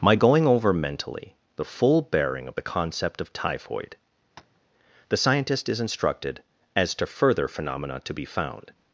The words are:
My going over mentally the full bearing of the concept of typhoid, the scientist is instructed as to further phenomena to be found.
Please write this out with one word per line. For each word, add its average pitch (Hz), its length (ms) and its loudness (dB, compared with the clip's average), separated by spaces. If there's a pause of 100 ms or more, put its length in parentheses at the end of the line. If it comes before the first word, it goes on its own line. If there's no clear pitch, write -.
My 104 120 6
going 139 320 6
over 113 260 4
mentally - 640 -6 (220)
the 78 80 -4
full 151 360 2
bearing 65 460 -2
of 64 100 -8
the - 60 -4
concept 82 580 -4
of 82 140 -8
typhoid, - 640 -6 (1080)
the - 80 0
scientist 135 540 0
is 110 100 -2
instructed 73 640 -2 (340)
as 92 200 2
to 87 120 -4
further 113 400 2
phenomena 69 560 -6
to - 100 -10
be 71 120 -8
found. 62 480 -8 (200)